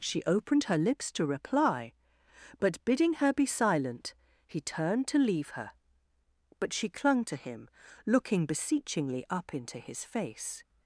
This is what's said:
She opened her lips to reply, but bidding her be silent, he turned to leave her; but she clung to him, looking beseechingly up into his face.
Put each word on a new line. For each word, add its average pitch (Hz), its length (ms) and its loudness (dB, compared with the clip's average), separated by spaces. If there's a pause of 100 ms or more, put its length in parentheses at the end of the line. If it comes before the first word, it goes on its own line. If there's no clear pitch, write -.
She - 220 -4
opened 214 420 2
her 175 120 4
lips 185 360 0
to 180 120 0
reply, 139 680 0 (640)
but 190 240 0
bidding 320 320 4
her 277 160 2
be 277 140 2
silent, 151 680 0 (340)
he 170 120 -6
turned 180 500 -2
to 302 100 2
leave 196 320 2
her; 107 200 -10 (880)
but - 140 -4
she - 160 -4
clung 262 360 2
to - 100 -6
him, 113 340 -12 (360)
looking 208 400 2
beseechingly 143 840 -2
up 180 240 -4
into 127 260 -8
his - 240 -12
face. - 600 -8 (220)